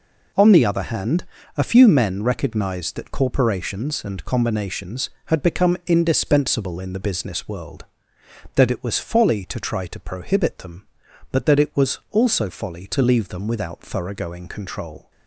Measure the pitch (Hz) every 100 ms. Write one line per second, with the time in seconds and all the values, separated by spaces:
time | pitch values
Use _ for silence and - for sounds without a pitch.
0 | _ _ _ - 214 185 110 98 90 110
1 | 98 175 - - - - - 240 247 147
2 | 104 95 110 120 131 107 98 92 85 -
3 | - - 131 - 117 98 - 98 139 -
4 | 104 98 - 127 117 107 98 - 90 127
5 | - - - 160 175 - 180 175 - 170
6 | 165 147 - 147 131 - 92 85 95 92
7 | 101 90 95 92 - 101 82 95 - _
8 | _ _ _ - - - 123 123 120 -
9 | - 226 208 107 - - - 101 92 -
10 | - 92 - 196 - - 87 87 _ _
11 | _ - - 131 135 143 147 - 135 -
12 | _ 208 247 - 98 - 101 85 98 -
13 | 127 123 104 92 104 113 85 - - 104
14 | 87 101 87 87 87 - 95 - 82 76
15 | _ _